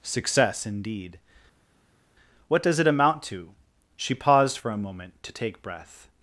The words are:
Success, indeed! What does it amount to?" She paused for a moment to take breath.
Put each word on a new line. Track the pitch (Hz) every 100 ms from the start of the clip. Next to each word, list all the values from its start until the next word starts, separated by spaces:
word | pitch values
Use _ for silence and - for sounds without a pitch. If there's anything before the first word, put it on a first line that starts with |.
Success, | - 123 - - 113 -
indeed! | 110 101 104 107 90 87 _ _ _ _ _ _ _ _ _ _ _ _ _
What | 170
does | 175 160
it | 156
amount | 143 147 151
to?" | - 95 82 _ _ _ _ _
She | - 131
paused | 143 139 135 -
for | 120
a | 107
moment | 101 92 90 _
to | -
take | - 113 -
breath. | 98 85 - - - _